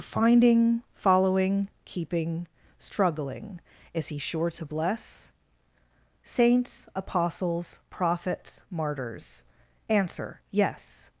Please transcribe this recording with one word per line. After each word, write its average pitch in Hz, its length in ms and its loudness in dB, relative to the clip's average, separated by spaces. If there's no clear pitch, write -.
Finding, 233 800 6
following, 190 720 2
keeping, 165 640 -4
struggling, 151 800 -2
Is 160 140 -4
He 147 100 -6
sure 160 340 -2
to 165 140 -10
bless? 160 640 -4
"Saints, 240 720 0
apostles, 175 840 -4
prophets, - 800 -4
martyrs, 147 760 -6
Answer, 190 520 -2
Yes." - 580 -2